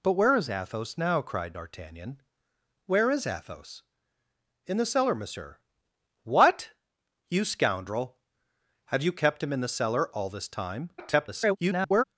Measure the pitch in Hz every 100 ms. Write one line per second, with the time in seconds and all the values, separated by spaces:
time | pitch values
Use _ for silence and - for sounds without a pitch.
0 | 190 190 220 269 135 98 92 110 113 -
1 | 170 170 131 95 87 85 85 - 80 82
2 | 95 139 _ _ _ _ _ _ - 190
3 | 233 285 131 87 - 78 - - _ _
4 | _ _ _ _ _ _ - 202 233 269
5 | 254 117 101 - 73 - _ _ _ _
6 | _ _ 110 143 277 370 - _ _ _
7 | _ _ _ 175 208 - 123 95 95 110
8 | 127 _ _ _ _ _ _ _ _ 135
9 | 160 175 151 151 147 135 123 - 113 120
10 | 156 110 98 98 - - 90 104 170 -
11 | - 147 - - 214 196 175 185 190 202
12 | 262